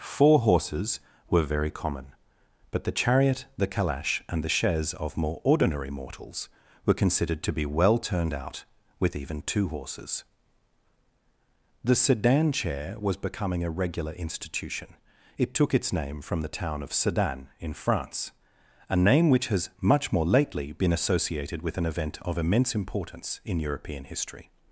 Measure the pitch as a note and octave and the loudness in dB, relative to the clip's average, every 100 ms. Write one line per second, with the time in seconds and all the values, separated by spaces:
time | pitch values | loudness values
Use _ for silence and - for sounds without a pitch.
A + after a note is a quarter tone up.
0 | - - D3 D3+ A2+ F2 - D2+ G#2 - | -12 4 6 8 6 4 2 -4 -4 -6
1 | _ _ _ F2 D2 D2+ D2+ - D#2 C#2 | _ _ _ 2 2 0 -2 -4 -6 -6
2 | C2 _ _ _ _ _ _ - - - | -12 _ _ _ _ _ _ -4 -4 -2
3 | - C3 C#3 C3 - - G2 - F2+ C2+ | 2 4 4 0 -6 -4 -2 0 -2 -2
4 | - - - E2 D#2 - G#2+ D#2+ D#2 - | -4 -6 -4 -4 -2 0 2 0 -2 -4
5 | D#2 - D#2 D#2+ C3 D3+ - D2 C2+ C#2 | -4 -2 -2 0 2 4 2 0 -6 -8
6 | C2 - - - - _ _ _ - G2 | -10 -12 -10 -10 -12 _ _ _ 0 2
7 | G2 - D#2+ D#2+ - D#2 D2 D2+ F#2 A#2 | 2 2 0 -2 -2 -2 -2 2 4 4
8 | - F2+ E2 C#2 C#2 - - _ _ _ | 0 -2 -2 -4 -8 -14 -18 _ _ _
9 | F2 D2 C#2 D2+ - G#2 F#2 D2+ C2 - | -2 -2 -8 -8 -2 -2 -2 -4 -8 -12
10 | - - - _ _ _ _ _ _ _ | -8 -10 -10 _ _ _ _ _ _ _
11 | _ _ _ _ _ _ _ _ A#2 B2 | _ _ _ _ _ _ _ _ 2 4
12 | - A#2 A2 C#3 D#3+ C#3 E2+ C#2 D#2 A2 | 4 4 4 4 2 0 -4 -4 -6 -4
13 | G2+ F2+ F#2 - G2 F2 F2 E2 F2+ E2 | -2 -2 -4 -4 -2 -2 -2 -2 -2 -2
14 | D#2 D#2 E2 - - - D2+ - - - | -6 -6 -6 -6 -8 -8 -8 -10 -12 -20
15 | _ _ _ - B2+ - D3 C3+ - F2 | _ _ _ -4 -2 2 2 2 0 -2
16 | C#2+ D2 - E2 D#2 - E2+ D2 C#2+ - | -2 -6 -4 -2 -2 -4 -4 -4 -4 -2
17 | G#2 F2+ F2+ C2+ C2+ _ D#2+ D2 - G2+ | 0 0 0 -2 -12 _ -8 -4 0 0
18 | - - - _ _ _ _ _ - F#2 | 0 -8 -10 _ _ _ _ _ 0 4
19 | F#2 C#3 E3 B2+ - G2 - _ F#2+ C#3 | 6 6 6 4 2 0 -2 _ 2 4
20 | - F2+ E2 A#2+ D3 D#2+ C#2+ D2+ F2+ E2 | 2 2 4 4 2 -4 -6 0 2 2
21 | - F2 - D2+ C#2+ D#2+ E2 - E2 D#2 | 2 0 0 -4 -4 -4 -4 -2 -2 -2
22 | D#2 - - E2 E2 G#2+ B2+ G#2+ F#2+ G#2 | -4 -4 -4 0 2 4 2 -2 -2 -6
23 | E2+ - - - - F2 D2+ C#2 - C#2+ | -6 -10 -10 -10 -4 -2 -2 -4 -6 -10
24 | C2+ - - - - _ _ | -8 -8 -8 -12 -18 _ _